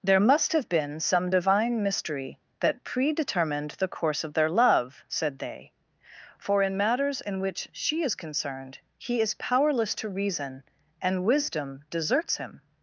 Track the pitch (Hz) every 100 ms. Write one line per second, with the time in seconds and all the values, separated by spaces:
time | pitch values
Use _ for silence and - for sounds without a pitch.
0 | 190 190 208 302 - 320 226 170 147 156
1 | - 180 180 185 180 202 233 233 202 -
2 | - 143 135 - _ _ 170 - - 254
3 | 277 302 285 190 156 147 151 - 190 -
4 | 160 147 151 156 156 185 247 147 123 -
5 | _ - 156 135 131 113 - _ _ _
6 | - - - - - 202 196 196 208 247
7 | 277 269 - 190 190 190 - - - 311
8 | 311 - 156 151 143 135 135 - _ _
9 | - 240 220 - - 254 302 262 202 -
10 | 214 190 202 156 139 131 - _ _ _
11 | 185 185 185 294 - 160 139 135 - 165
12 | 156 269 - - 120 143 _ _